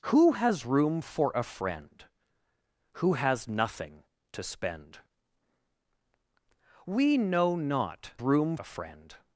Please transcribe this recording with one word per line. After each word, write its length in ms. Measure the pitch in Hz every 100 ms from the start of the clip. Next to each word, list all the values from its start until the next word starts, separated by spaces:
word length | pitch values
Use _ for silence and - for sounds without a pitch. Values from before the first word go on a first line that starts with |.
Who 260 | - 294 339
has 340 | 220 233 185
room 360 | 117 135 151 165
for 300 | - - 143
a 80 | 120
friend 600 | 117 - 95 78 73 - - _ _ _ _ _ _ _ _
Who 200 | - 175
has 340 | 139 135 127 -
nothing 560 | 107 113 - 76 76 _ _ _
to 100 | -
spend? 580 | 92 - 90 80 76 85 _ _ _ _ _ _ _ _ _ _ _ _ _ _ _ _ _ - -
We 300 | 208 285 285
know 400 | 202 175 175 175
not 560 | 143 139 95 80 - -
room 360 | 123 147 156 160
a 60 |
friend. 520 | - - 80 76 78 - _